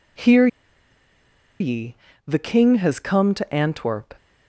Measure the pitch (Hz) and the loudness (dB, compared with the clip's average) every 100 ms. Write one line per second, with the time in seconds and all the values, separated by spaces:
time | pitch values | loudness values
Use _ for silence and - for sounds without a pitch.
0 | _ - - 247 247 _ _ _ _ _ | _ -2 4 4 4 _ _ _ _ _
1 | _ _ _ _ _ _ 147 117 117 - | _ _ _ _ _ _ -6 -6 -10 -18
2 | _ _ - 156 - 226 240 247 180 135 | _ _ -6 -6 -2 2 2 2 0 -4
3 | - 196 202 196 - 147 151 156 117 107 | -2 0 0 -2 -4 -2 -4 -4 -8 -8
4 | - - _ _ | -12 -20 _ _